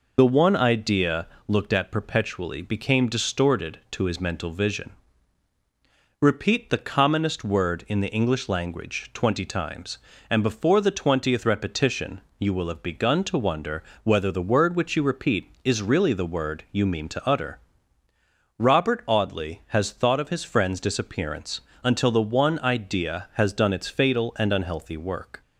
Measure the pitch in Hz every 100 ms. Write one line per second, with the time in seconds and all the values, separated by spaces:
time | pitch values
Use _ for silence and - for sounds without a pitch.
0 | _ - 127 131 175 202 123 113 104 98
1 | 87 80 - - - 104 - 98 - 107
2 | - 117 107 - 87 71 90 107 - 131
3 | 123 113 - - 139 120 82 - _ -
4 | 95 82 90 82 85 82 104 101 - -
5 | _ _ _ _ _ _ _ _ _ _
6 | _ _ 143 139 - 233 - 135 - -
7 | 143 156 160 - 107 98 87 85 - 104
8 | 98 110 117 127 - 90 87 85 - -
9 | - - 113 98 95 98 78 78 90 -
10 | - - - 110 107 - 160 202 202 -
11 | 143 131 131 120 113 104 104 - 131 -
12 | - 92 _ _ 101 92 85 82 90 80
13 | 113 160 196 175 101 78 78 78 - -
14 | 110 104 95 90 90 127 170 175 165 160
15 | 139 131 - 95 - - 127 113 101 147
16 | 190 95 87 85 78 78 - 98 101 82
17 | 80 - - 135 71 - _ _ _ _
18 | _ _ _ _ _ - 117 151 185 240
19 | - 107 95 87 78 82 _ 110 98 -
20 | 120 135 147 170 - 117 92 92 101 -
21 | - - 78 76 - - _ - 123 120
22 | 127 113 107 123 147 160 127 123 98 98
23 | 80 85 - - 104 - 107 90 - -
24 | 135 123 117 - 107 98 87 80 - 80
25 | 87 90 - - _